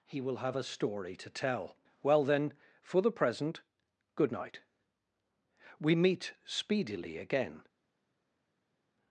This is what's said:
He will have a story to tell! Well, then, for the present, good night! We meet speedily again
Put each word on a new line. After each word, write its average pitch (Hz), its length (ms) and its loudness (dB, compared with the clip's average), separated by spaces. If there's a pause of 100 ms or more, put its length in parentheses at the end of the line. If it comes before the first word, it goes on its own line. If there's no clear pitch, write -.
He 147 140 -8
will 127 180 -2
have 127 200 -4
a 131 80 -2
story 101 520 -4
to - 120 -16
tell! 117 460 -4 (280)
Well, 147 200 6
then, 143 300 2 (280)
for 180 200 2
the 220 100 2
present, 143 520 0 (520)
good 135 180 2
night! 95 300 -8 (1200)
We 160 160 4
meet 180 380 2 (100)
speedily 92 720 -4
again 87 460 -2 (1500)